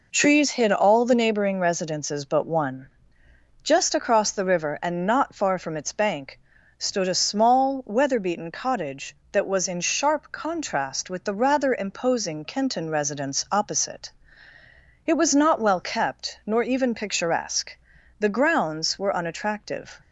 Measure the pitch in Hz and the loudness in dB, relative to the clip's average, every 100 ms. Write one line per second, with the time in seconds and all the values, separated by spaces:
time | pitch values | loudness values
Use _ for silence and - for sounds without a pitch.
0 | _ - 294 294 277 - 220 190 196 226 | _ 2 4 4 2 2 2 4 4 4
1 | 240 240 226 208 202 190 175 170 160 151 | 4 4 4 2 0 2 0 0 -4 -6
2 | 143 147 143 156 - 160 139 131 135 _ | -4 -6 0 0 2 -2 -2 -6 -16 _
3 | _ _ - - _ _ - 320 - 311 | _ _ -20 -20 _ _ 2 2 4 -2
4 | - 220 202 - 185 180 156 151 175 175 | 2 2 2 -2 2 2 2 -4 -4 -2
5 | 185 254 - - 196 185 - 156 - - | 0 2 0 0 0 0 -4 -6 -8 -2
6 | 208 151 135 - _ _ _ _ - 202 | -2 -2 -10 -20 _ _ _ _ -4 -2
7 | 185 175 - 208 226 262 269 269 - 208 | 0 0 0 4 4 6 4 -2 -2 0
8 | 285 254 185 165 165 - 254 240 147 139 | 2 2 0 -4 -8 -6 -4 -2 -4 -8
9 | - _ _ 208 180 190 180 175 165 - | -14 _ _ -2 2 -2 -2 -4 -2 0
10 | 285 302 - - 302 339 - 147 135 - | 0 0 -4 -8 -6 -6 -2 -4 -2 -6
11 | - 185 - 202 262 294 277 247 196 - | -6 -6 -4 0 2 2 2 0 -4 -2
12 | 254 254 190 156 151 269 269 185 165 156 | 0 0 -2 -8 -6 -2 -2 -2 -2 -2
13 | 143 143 139 135 - 196 214 151 - - | -2 -4 -4 -4 0 -2 0 -4 -4 -8
14 | - _ _ - - - - - - _ | -16 _ _ -20 -20 -20 -20 -20 -20 _
15 | - 302 311 277 302 240 220 180 - 226 | -2 2 4 4 4 4 2 2 -2 -2
16 | 165 - - - - 226 220 254 254 220 | -2 -2 -14 -12 -2 -2 0 0 0 -2
17 | 208 - 170 151 73 - - - _ - | -4 -2 0 -2 -2 -6 -6 -18 _ -20
18 | _ _ 208 208 302 311 165 156 160 - | _ _ -2 2 2 2 0 -2 -6 -2
19 | 196 180 170 - 214 208 - - - - | -2 0 -4 -4 -6 -6 -8 -10 -10 -20
20 | _ | _